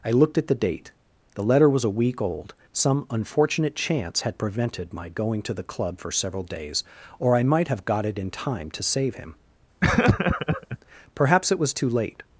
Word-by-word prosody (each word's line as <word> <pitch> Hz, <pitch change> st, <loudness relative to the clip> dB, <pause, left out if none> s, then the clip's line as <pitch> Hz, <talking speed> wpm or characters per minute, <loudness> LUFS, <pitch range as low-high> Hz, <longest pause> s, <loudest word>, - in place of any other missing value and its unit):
I 115 Hz, -, -2 dB
looked 155 Hz, +7 st, +5 dB
at 160 Hz, 0 st, +2 dB
the -, -, +3 dB
date. -, -, -3 dB, 0.4 s
The 100 Hz, -, -5 dB
letter 140 Hz, +7 st, +7 dB
was 135 Hz, -2 st, +2 dB
a 115 Hz, -, +2 dB
week 120 Hz, +4 st, -1 dB
old. -, -, -5 dB, 0.2 s
Some 140 Hz, +1 st, +2 dB
unfortunate 150 Hz, -, 0 dB
chance 145 Hz, -, -1 dB
had -, -, -4 dB
prevented 110 Hz, -4 st, -4 dB
my 85 Hz, 0 st, -10 dB
going 110 Hz, +4 st, -3 dB
to -, -, -4 dB
the -, -, -8 dB
club 90 Hz, +1 st, -6 dB
for 85 Hz, -, -9 dB
several 95 Hz, +1 st, -1 dB
days, 80 Hz, -5 st, -4 dB, 0.4 s
or 125 Hz, -1 st, +4 dB
I 120 Hz, -, +3 dB
might 160 Hz, +6 st, +3 dB
have 120 Hz, -10 st, -4 dB
got 105 Hz, -1 st, 0 dB
it 105 Hz, -1 st, -4 dB
in 95 Hz, -2 st, -5 dB
time 75 Hz, -2 st, -6 dB
to -, -, -8 dB
save 135 Hz, -2 st, +1 dB
him. -, -, -15 dB, 1.8 s
Perhaps 180 Hz, +7 st, +4 dB
it 190 Hz, -, +2 dB
was 145 Hz, -3 st, +1 dB
too 135 Hz, -1 st, -1 dB
late. 115 Hz, -3 st, -2 dB
120 Hz, 195 wpm, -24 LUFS, 95-140 Hz, 1.8 s, letter